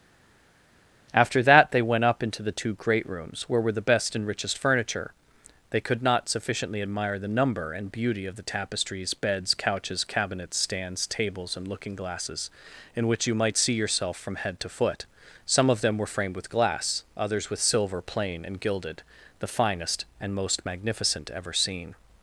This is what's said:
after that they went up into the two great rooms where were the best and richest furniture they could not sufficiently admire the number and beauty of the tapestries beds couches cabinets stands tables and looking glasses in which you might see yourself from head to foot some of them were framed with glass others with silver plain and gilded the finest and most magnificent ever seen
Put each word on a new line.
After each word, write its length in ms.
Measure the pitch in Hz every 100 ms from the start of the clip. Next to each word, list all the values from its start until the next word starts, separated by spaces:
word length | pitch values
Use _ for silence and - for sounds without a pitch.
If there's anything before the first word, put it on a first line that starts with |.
| _ _ _ _ _ _ _ _ _ _ -
after 280 | - 120 135
that 280 | 120 147 -
they 100 | 127
went 240 | 117 113
up 160 | 120 -
into 220 | 110 -
the 80 | 104
two 240 | - 117
great 320 | 101 - 110 -
rooms 360 | 90 80 - -
where 140 | 120
were 100 | 113
the 100 | 107
best 340 | 98 113 -
and 120 | 117 104
richest 320 | 98 104 -
furniture 560 | 139 127 107 95 - _ _ _ - _ _
they 100 | 110
could 220 | - 120
not 260 | 127 120 -
sufficiently 540 | 113 - 127 90 104
admire 340 | 101 101 104 101
the 100 | 104
number 460 | 110 135 95 80
and 180 | 87 98
beauty 360 | 113 120 101 95
of 80 |
the 80 | 104
tapestries 720 | - 101 98 104 - 98 90
beds 400 | - 107 98 92
couches 480 | - - 98 - 92
cabinets 560 | - - 101 92 87 -
stands 480 | - 95 92 92 -
tables 500 | - 104 92 87 -
and 100 | 95
looking 280 | 98 104
glasses 560 | 98 92 87 - - - - - - -
in 120 | - 117
which 180 | 113
you 80 | -
might 240 | 110 110 -
see 160 | -
yourself 440 | 113 107 - 92 -
from 180 | -
head 240 | 95 104 90
to 100 | 95
foot 360 | - 110 76 - - - - -
some 240 | - 131
of 100 | 113
them 160 | 113 107
were 80 |
framed 300 | 101 - 95
with 160 | 92 -
glass 520 | 113 113 78 - - - -
others 320 | 104 107 -
with 100 | -
silver 440 | - 113 101 90
plain 420 | - - 101 85
and 140 | 85 95
gilded 420 | 107 98 85 - - - - _
the 80 | 104
finest 580 | - 110 90 82 - - -
and 140 | 101
most 280 | 98 95 -
magnificent 680 | 95 90 107 110 101 - 73
ever 220 | 90 90
seen 420 | - - 92 80 - _ -